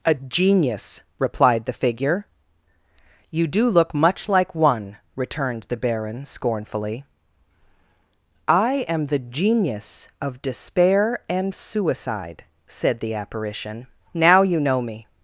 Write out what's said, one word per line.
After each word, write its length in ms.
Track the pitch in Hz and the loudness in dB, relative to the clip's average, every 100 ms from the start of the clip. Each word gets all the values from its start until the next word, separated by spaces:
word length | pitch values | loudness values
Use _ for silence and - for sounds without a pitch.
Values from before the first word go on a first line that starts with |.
'"A 120 | 170 | 0
genius," 880 | 147 131 - 190 196 143 107 - - _ _ | -2 -4 0 4 4 2 0 -2 -2 _ _
replied 480 | 131 - 131 117 113 | -4 4 4 4 -2
the 80 | |
figure. 520 | - 127 117 135 190 - _ _ _ _ _ _ _ _ _ _ | -2 -2 0 -2 -2 -6 _ _ _ _ _ _ _ _ _ _
'"You 160 | 160 165 | -2 0
do 200 | 180 240 | 2 4
look 260 | 175 165 | 4 2
much 340 | 147 165 - - | 4 2 2 0
like 240 | 190 185 | 0 0
one," 420 | 160 156 117 101 104 _ | 2 2 2 -4 -14 _
returned 500 | - 127 - 131 117 | -8 -6 -2 -4 -4
the 120 | - 117 | -6 -4
baron 480 | 120 110 107 117 | -2 -2 -4 -6
scornfully. 800 | 143 - 123 110 104 107 107 117 139 _ _ _ _ _ _ _ _ _ _ _ _ _ - | -8 -4 -2 -4 -4 -6 -6 -8 -12 _ _ _ _ _ _ _ _ _ _ _ _ _ 0
'"I 380 | 170 233 277 202 | 2 2 -2 -2
am 200 | 165 143 | -4 -2
the 100 | 143 | -4
Genius 880 | 123 127 202 233 170 104 - - - _ | -4 -2 0 2 0 -2 -6 -6 -8 _
of 200 | 143 127 | -8 -6
Despair 800 | 131 123 - - 180 196 214 240 - | -6 -4 -2 2 4 4 0 -2 -4
and 260 | 180 190 | -2 -2
Suicide," 920 | - - 214 180 127 - 107 85 82 - _ _ | -4 -4 -2 0 0 -2 -4 -8 -14 -20 _ _
said 340 | - 143 117 | 0 0 0
the 140 | 113 | -4
apparition. 760 | 110 101 113 107 104 107 110 127 _ _ | -4 -6 -6 -6 -6 -10 -10 -14 _ _
"Now 280 | 165 160 190 | 2 6 6
you 180 | 196 170 | 6 2
know 200 | 143 131 | 2 0
me." 260 | 120 110 - _ | -2 -10 -18 _